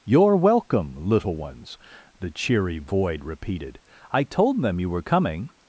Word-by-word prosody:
You're 190 - +6
welcome, 175 - +2
little 100 +2 0
ones!" 70 -6 -13 0.4
the - - -7
cheery 95 -9 -1
void 80 -1 -2
repeated." 80 - -9 0.3
I 130 +2 +2
told 220 - +1
them 90 -4 -1
you 90 0 -3
were 85 0 -4
coming. 90 - -1
95 Hz, 150 wpm, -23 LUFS, 80-135 Hz, 0.4 s, You're